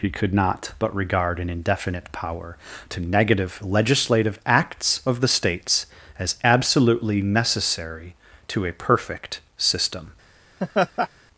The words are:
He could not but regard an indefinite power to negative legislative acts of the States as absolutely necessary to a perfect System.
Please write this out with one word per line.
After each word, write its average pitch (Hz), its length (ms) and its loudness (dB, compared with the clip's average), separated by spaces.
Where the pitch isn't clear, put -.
He 101 80 -2
could 92 240 -2
not 98 460 0
but 110 160 -2
regard 90 420 0
an 87 100 -4
indefinite 87 640 -4
power 85 460 -10
to - 100 -8
negative 98 640 2
legislative 110 840 2
acts - 580 0
of 123 160 0
the 127 60 2
States - 580 -2
as - 260 -4
absolutely 117 800 4
necessary 90 960 -2
to 104 160 -2
a 87 80 -2
perfect - 680 -2
System. 92 500 -4